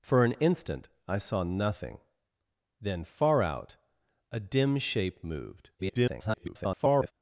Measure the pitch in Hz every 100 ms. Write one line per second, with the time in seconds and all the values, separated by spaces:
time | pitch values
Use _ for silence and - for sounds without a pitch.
0 | - 127 120 127 160 180 - 69 - _
1 | - 98 - 101 87 92 104 - 60 -
2 | _ _ _ _ _ _ _ _ 101 90
3 | 82 - 151 147 87 65 - - _ _
4 | _ _ _ 117 98 135 139 139 - 117
5 | 92 - 82 78 53 - - _ 95 117
6 | 123 62 104 110 - - 98 92 131 143
7 | 131 _